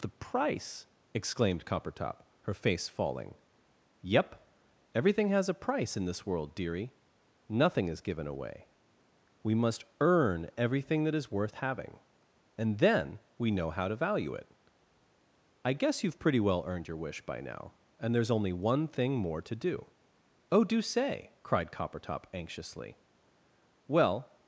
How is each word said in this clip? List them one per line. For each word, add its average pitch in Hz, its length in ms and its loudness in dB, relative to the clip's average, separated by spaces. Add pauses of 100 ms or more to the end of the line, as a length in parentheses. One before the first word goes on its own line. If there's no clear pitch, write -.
"The - 80 -6
price!" - 760 -4 (260)
exclaimed 101 520 0
Coppertop, - 580 -6 (200)
her 101 120 -4
face - 340 0
falling. 65 460 -4 (640)
"Yep! 107 340 2 (600)
Everything 202 340 2
has 196 180 2
a 190 60 -2
price 247 420 -4
in 98 100 0
this 87 200 -4
world, 80 300 -2
dearie! 90 380 -4 (540)
Nothing 113 400 2
is 78 140 -4
given 80 240 -4
away. 67 440 -8 (760)
We 110 100 2
must 113 320 2 (160)
earn 135 560 4
everything 135 460 2
that 156 120 0
is 147 160 -4
worth 104 240 0
having, 131 440 -6 (580)
and 107 220 0
then 107 400 2 (180)
we 117 140 2
know 87 180 0
how 90 180 -2
to 107 80 -2
value 139 380 -2
it. - 140 -10 (1160)
I 127 100 2
guess 269 300 0
you've 170 160 -2
pretty 139 200 4
well 95 260 4
earned 87 220 -4
your 82 100 -8
wish 80 260 -8
by 62 160 -6
now, 62 360 -12 (240)
and 117 160 0
there's 117 160 4
only 104 220 2
one 117 340 2
thing 135 280 0
more 85 280 -2
to - 120 -6
do" 151 300 -4 (680)
"Oh, 214 120 6
do 220 180 2
say!" - 520 -4 (100)
cried 85 280 0
Coppertop, - 600 -6
anxiously. - 640 -10 (880)
"Well 131 460 2 (160)